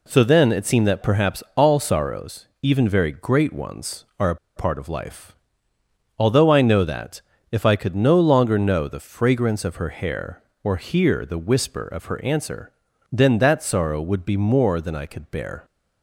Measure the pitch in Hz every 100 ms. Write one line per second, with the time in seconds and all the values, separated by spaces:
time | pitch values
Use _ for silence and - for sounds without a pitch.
0 | _ 139 113 165 127 98 - 120 104 92
1 | - 101 98 - - - 151 147 - 80
2 | 71 52 - - _ _ 139 135 113 98
3 | 80 69 - 135 156 71 55 50 - -
4 | _ _ 95 82 _ - 92 71 78 73
5 | 50 - - _ _ _ _ _ _ _
6 | _ - 110 127 160 147 123 104 82 64
7 | 58 - _ _ _ 110 110 107 98 95
8 | 123 175 165 131 120 104 101 90 71 69
9 | - - 120 123 120 104 95 - 80 -
10 | 90 53 50 - _ _ 104 92 - 175
11 | 175 73 67 85 85 127 - - 50 82
12 | - - 123 151 - 53 - _ _ _
13 | _ 117 135 110 131 156 - 98 80 76
14 | 82 98 90 98 104 135 117 85 82 78
15 | 73 78 73 80 50 50 _ _ _ _